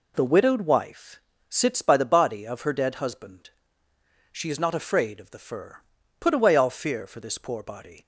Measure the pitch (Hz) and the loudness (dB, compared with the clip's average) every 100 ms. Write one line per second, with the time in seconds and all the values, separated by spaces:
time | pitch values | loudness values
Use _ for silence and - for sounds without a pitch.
0 | _ - 127 170 254 254 165 127 101 - | _ -2 4 4 4 0 2 2 2 -16
1 | - - _ _ _ - 247 - - 139 | -20 -20 _ _ _ -2 0 0 4 4
2 | 123 170 143 104 107 120 151 131 131 - | 6 4 4 -4 -10 -6 -4 -2 -2 -2
3 | 131 - 98 92 - _ _ _ _ _ | -8 -8 -18 -20 -20 _ _ _ _ _
4 | _ _ _ - 165 143 170 160 - 190 | _ _ _ -10 -6 -2 -2 -2 0 0
5 | 113 101 95 110 - 110 90 - _ _ | 0 -8 -18 -20 -12 -12 -12 -20 _ _
6 | _ _ 339 294 220 151 127 - 156 117 | _ _ -2 4 4 6 2 -2 -6 -6
7 | 95 117 107 - - 117 - 101 87 85 | -8 -16 -12 -12 -8 -10 -10 -16 -18 -20